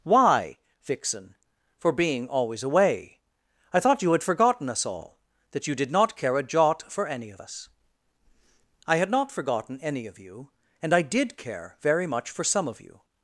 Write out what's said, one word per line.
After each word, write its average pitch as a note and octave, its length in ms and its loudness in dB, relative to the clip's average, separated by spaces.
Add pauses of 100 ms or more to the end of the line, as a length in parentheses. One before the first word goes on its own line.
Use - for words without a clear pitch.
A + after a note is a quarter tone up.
"Why, D#3+ 540 4 (260)
Vixen?" G2 520 -8 (420)
"For E3 140 2
being C3+ 380 -2
always A#2 340 -2
away. C#3 560 2 (540)
I F3+ 60 4
thought B3+ 220 2
you E3+ 120 4
had D#3+ 100 2
forgotten G#3 460 2
us A2+ 160 -4
all F2+ 340 -10 (320)
that - 160 -6
you D3 80 -4
did C3 160 -4
not G3+ 240 2
care C3 220 -2
a C#3+ 60 -2
jot D#3 480 0
for G3 160 -4
any B2 220 -8
of F#2 140 -18
us." - 300 -16 (1200)
"I E3 100 2
had F#3 140 0
not C4 200 0
forgotten C3 500 -4
any C#3 260 -6
of F#2+ 120 -16
you, G2 320 -18 (320)
and D#3+ 100 0
I F3 100 4
did A3+ 340 -2
care F2+ 440 -10
very E3 260 0
much A#2+ 240 -4
for E3 140 -8
some F3+ 240 -2
of G#2+ 120 -10
you." F2 200 -20 (240)